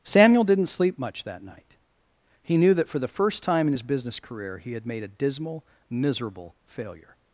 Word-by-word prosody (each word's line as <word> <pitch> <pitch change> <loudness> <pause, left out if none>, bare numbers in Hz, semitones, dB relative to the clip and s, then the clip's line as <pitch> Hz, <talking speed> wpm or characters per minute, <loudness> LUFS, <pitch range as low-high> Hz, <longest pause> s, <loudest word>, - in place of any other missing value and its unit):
Samuel 230 +4 +8
didn't 195 -3 +3
sleep 180 +1 0
much 120 -6 -8
that - - -13
night. - - -22 0.7
He 170 - +1
knew 180 +3 +7
that 165 -4 -1
for 150 - -4
the 130 - -3
first 205 +5 -2
time 165 -3 +1
in 145 - +1
his 130 -4 -2
business 125 -2 -5
career 100 -5 -11
he 120 - -11
had 115 0 -10
made 115 -2 -7
a - - -10
dismal, 140 +8 -6 0.2
miserable 120 - -4
failure. - - -14
140 Hz, 195 wpm, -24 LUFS, 120-175 Hz, 0.7 s, Samuel